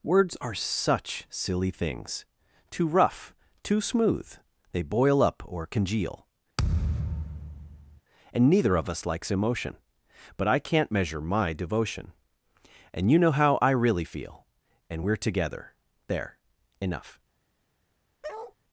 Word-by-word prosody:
Words 185 Hz, +1 st, +4 dB
are 120 Hz, -4 st, -6 dB
such 90 Hz, -, -1 dB
silly 95 Hz, 0 st, -2 dB
things! -, -, -6 dB, 0.5 s
too 170 Hz, -, 0 dB
rough, 180 Hz, +4 st, +2 dB, 0.3 s
Too 210 Hz, +1 st, +1 dB
smooth, 230 Hz, -1 st, 0 dB, 0.3 s
they 90 Hz, -, -2 dB
boil 130 Hz, -, +4 dB
up -, -, +2 dB
or 85 Hz, -4 st, -8 dB
congeal, 100 Hz, -2 st, -2 dB, 2.1 s
And 125 Hz, +3 st, +6 dB
neither 180 Hz, -, +5 dB
of 80 Hz, -6 st, -1 dB
us -, -, -5 dB
likes -, -, -4 dB
emotion 105 Hz, +4 st, -1 dB, 0.6 s
But -, -, -1 dB
I 135 Hz, -, +5 dB
can't 155 Hz, -2 st, +1 dB
measure 85 Hz, -7 st, -1 dB
my 90 Hz, +3 st, 0 dB
devotion! 100 Hz, +3 st, -3 dB, 0.8 s
And 95 Hz, +7 st, +1 dB
you 165 Hz, +4 st, +8 dB
know 165 Hz, -2 st, +6 dB
how 145 Hz, 0 st, +5 dB
I -, -, +6 dB
really 120 Hz, -9 st, +2 dB
feel -, -, -11 dB, 0.4 s
And 80 Hz, +2 st, -6 dB
we're 105 Hz, +3 st, +1 dB
together. 95 Hz, -8 st, -3 dB, 0.3 s
There, -, -, -5 dB, 0.4 s
enough 90 Hz, -5 st, -6 dB
110 Hz, 120 wpm, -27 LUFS, 90-145 Hz, 2.1 s, you